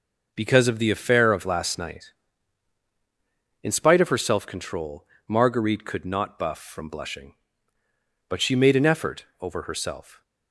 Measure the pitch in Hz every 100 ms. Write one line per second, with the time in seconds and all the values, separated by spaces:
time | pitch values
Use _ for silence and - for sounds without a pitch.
0 | _ _ _ - 110 131 120 110 113 98
1 | - 120 113 98 95 87 87 - 85 76
2 | - _ _ _ _ _ _ _ _ _
3 | _ _ _ _ _ _ 104 - 156 175
4 | 175 131 - 104 - 92 - 90 78 73
5 | _ _ - 110 123 120 107 107 - 90
6 | 90 95 98 _ 82 73 - - 80 76
7 | 69 71 69 _ _ _ _ _ _ _
8 | _ _ _ 95 - 127 135 135 151 160
9 | - - - _ 90 85 80 80 - 71
10 | - - _ _ _